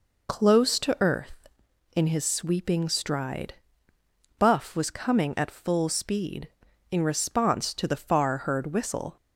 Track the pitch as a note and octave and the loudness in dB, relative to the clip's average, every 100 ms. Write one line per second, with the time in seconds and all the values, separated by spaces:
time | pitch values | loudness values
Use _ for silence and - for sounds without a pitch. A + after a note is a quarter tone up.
0 | _ _ - - G#3 G#3+ B3+ - - - | _ _ -12 2 6 6 6 0 -2 2
1 | F3+ - - - - _ _ _ _ - | 2 2 -6 -18 -20 _ _ _ _ 0
2 | D#3+ D#3+ - - E3 F3 F#3 E3+ E3 - | 0 0 -2 -4 -2 -2 0 -2 0 -4
3 | - C#3+ C3 C3+ - - _ _ _ _ | -2 -4 -4 -8 -10 -14 _ _ _ _
4 | _ _ _ _ G#3+ F3+ - E3 D#3 - | _ _ _ _ 4 4 0 -4 -4 -4
5 | - B3 D3 C#3+ D3+ - - F3 D#3+ - | 0 2 2 -2 -4 -4 -2 0 0 -2
6 | - G3+ F#3 - - _ _ _ _ F3+ | -4 -4 -4 -8 -14 _ _ _ _ 0
7 | D#3 D3+ - A#3+ A3+ - - - E3 C#3+ | 0 0 -2 0 0 0 -4 -6 -4 -4
8 | - D#3+ C#3 C3 - C3+ C#3+ F3+ - - | 0 0 2 -2 -2 -4 -4 -6 -4 -6
9 | - - _ | -8 -14 _